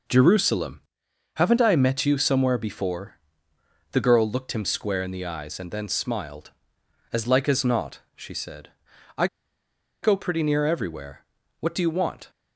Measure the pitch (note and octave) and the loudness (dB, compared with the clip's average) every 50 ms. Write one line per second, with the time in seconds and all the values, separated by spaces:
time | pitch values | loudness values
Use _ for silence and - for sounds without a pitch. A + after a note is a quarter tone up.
0 | _ _ - B2+ B2+ D#3+ G#3+ G#3 - - A2+ F#2 E2 C#2 C2+ - _ _ _ _ | _ _ 4 6 8 8 6 4 2 0 -2 -2 -4 -6 -8 -14 _ _ _ _
1 | _ _ _ _ _ _ _ - E3 F3+ A#3+ A#3 A#3+ A3 F#3 C#3+ C3 C3 C3 - | _ _ _ _ _ _ _ 0 2 4 4 4 4 4 4 4 4 2 2 0
2 | - C#3+ D3 C3+ - - C#3 C3 C3 B2+ B2+ A#2 G#2+ G#2+ - - G2 F#2 F2 F2 | 0 0 0 0 0 0 2 2 2 0 0 -2 -4 -6 -6 -4 -4 -4 -4 -4
3 | G2 G#2 _ _ _ _ _ _ _ _ _ _ _ _ _ _ _ _ - C3+ | -8 -12 _ _ _ _ _ _ _ _ _ _ _ _ _ _ _ _ -4 0
4 | - B2+ A#2+ A#2 A2 G#2+ G#2 B2+ - - - G#2+ G#2 - - - - G2+ G2 F#2+ | 4 6 6 6 4 2 -2 -6 -6 -4 -6 -4 -4 -4 -6 -4 -2 -2 -2 0
5 | F#2+ F#2 F#2 F#2 F2+ F2 E2+ D#2 D2 D2+ - - F#2 F2 F#2+ G#2+ G#2+ G2+ - - | -2 -4 -6 -6 -6 -6 -6 -6 -8 -10 -10 -10 -10 -6 -6 -6 -6 -4 -6 -6
6 | - B2 A#2+ G#2 E2 C#2+ C#2+ D2+ - - _ _ _ _ _ _ _ _ _ _ | -4 -4 -4 -4 -6 -8 -12 -14 -16 -20 _ _ _ _ _ _ _ _ _ _
7 | _ _ - A#2 G#2+ A#2 B2+ C3+ C3+ - C#3 - - B2 B2 G#2+ D2+ C2+ - - | _ _ -6 -4 0 2 2 2 2 0 -2 0 0 0 0 0 -2 -4 -12 -18
8 | _ _ _ - - - - - - E2 D2+ D2 D2+ - _ _ _ _ _ - | _ _ _ -20 -16 -12 -12 -12 -10 -12 -14 -16 -18 -20 _ _ _ _ _ -20
9 | - - - - E3 F#3+ _ _ _ _ _ _ _ _ _ _ _ _ _ _ | -20 -16 -4 -2 -2 -2 _ _ _ _ _ _ _ _ _ _ _ _ _ _
10 | - A3 G3+ F#3+ - - E3 E3 D#3 D3+ D3 D3 D3 D3+ E3+ D3 A#2 E2+ D#2 D2+ | 2 2 2 2 0 -4 -2 0 0 2 2 2 2 0 0 -2 -4 -6 -6 -8
11 | C#2 C#2+ C#2 - _ _ _ _ _ _ _ _ - D#3+ - - F3 E3 D#3 F3+ | -12 -12 -14 -18 _ _ _ _ _ _ _ _ -6 -4 -2 0 0 0 0 0
12 | F#3 - - - - - _ _ _ _ _ | -2 -2 -4 -8 -18 -20 _ _ _ _ _